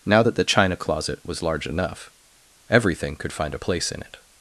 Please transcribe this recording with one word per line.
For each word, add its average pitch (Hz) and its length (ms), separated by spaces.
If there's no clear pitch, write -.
Now 107 180
that 113 140
the 92 100
china 95 320
closet 78 480
was 80 180
large 80 240
enough, 82 440
everything 87 460
could - 180
find 76 200
a 78 60
place 87 340
in 76 100
it. - 160